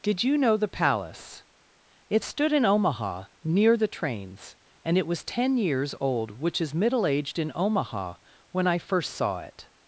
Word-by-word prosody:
Did 210 Hz, -2 st, +1 dB
you 270 Hz, +4 st, +3 dB
know 240 Hz, -7 st, +4 dB
the 210 Hz, -2 st, -3 dB
palace? -, -, -1 dB, 0.7 s
It 220 Hz, -, +2 dB
stood 300 Hz, +1 st, 0 dB
in 285 Hz, -5 st, +4 dB
Omaha, 125 Hz, -, +1 dB, 0.2 s
near 210 Hz, +8 st, +5 dB
the 215 Hz, -2 st, +1 dB
trains, 100 Hz, -, -7 dB, 0.3 s
and 165 Hz, +2 st, +2 dB
it 175 Hz, -3 st, +1 dB
was 170 Hz, -, -3 dB
ten 255 Hz, +2 st, 0 dB
years 145 Hz, -, 0 dB
old 115 Hz, -5 st, -2 dB
(which 170 Hz, +3 st, -1 dB
is 155 Hz, -3 st, -2 dB
middle 225 Hz, +6 st, +2 dB
aged 145 Hz, +1 st, 0 dB
in 155 Hz, -2 st, -2 dB
Omaha) 155 Hz, -, -2 dB, 0.4 s
when 185 Hz, 0 st, +2 dB
I 175 Hz, 0 st, +2 dB
first 180 Hz, -1 st, -2 dB
saw -, -, -2 dB
it. -, -, -16 dB
175 Hz, 175 wpm, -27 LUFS, 140-215 Hz, 0.7 s, near